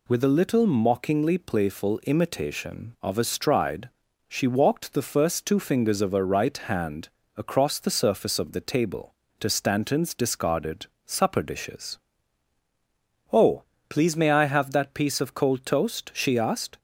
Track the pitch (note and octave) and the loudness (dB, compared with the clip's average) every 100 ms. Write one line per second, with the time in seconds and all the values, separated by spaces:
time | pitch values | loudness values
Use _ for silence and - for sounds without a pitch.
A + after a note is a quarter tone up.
0 | - B2 C3+ C#3+ F#3+ A3+ A3+ B2+ A2+ C3+ | 0 2 4 2 4 4 4 4 2 0
1 | - D3+ D3+ F3+ - A2 G2+ - G2 G#2+ | 0 0 0 -2 -2 0 0 0 -4 -2
2 | - D3+ E3+ - D2 - E2+ F2+ G#2+ - | 0 0 0 -2 -6 -6 -10 -12 -14 -6
3 | G2 G2 A#2 - - A#2+ D2 D#2+ B2 _ | -4 -2 -2 0 2 2 2 -4 -12 _
4 | _ _ _ - C3 B2+ D#3+ - - D3+ | _ _ _ -2 0 4 2 2 -6 -6
5 | C3 C#3+ D#3+ - - G3+ - C3+ A2 G2+ | -2 0 0 -2 0 -2 0 0 2 2
6 | G2+ G2 F#2+ G2 B2 - - F#2+ D#2+ D2 | 0 0 2 2 0 -4 -4 -4 -4 -8
7 | - _ _ - - - C#3+ - - - | -14 _ _ -14 -2 2 2 0 -4 0
8 | A2+ G2 G#2 - D#2+ F2+ - C3 A2 C2+ | 0 0 -4 -4 -4 -6 -4 -2 -2 -6
9 | - _ _ _ G#2+ - A2 G2+ G#2+ C#3+ | -12 _ _ _ -4 -2 0 0 0 -2
10 | E3+ - - - F2 E2 D#2 D#2+ - _ | -2 -2 -4 -2 -2 -2 -4 -10 -16 _
11 | - - - - C#2+ C#2+ - - - - | -10 -2 0 0 -4 -10 -10 -12 -14 -14
12 | _ _ _ _ _ _ _ _ _ _ | _ _ _ _ _ _ _ _ _ _
13 | _ _ _ A3 D#3+ C#2+ _ _ _ D3+ | _ _ _ 6 6 4 _ _ _ 0
14 | E3+ D#3+ D#3 D3 D3 C#3+ C#3 C#3+ C#3 - | 0 2 4 4 4 0 0 -2 -2 -4
15 | D3 - C3+ - C#3 C3 - C#3+ A3 - | -4 -2 -6 0 0 0 0 0 0 -4
16 | - - - A#2+ A2+ A3+ - - | -10 -4 0 0 0 -4 -8 -12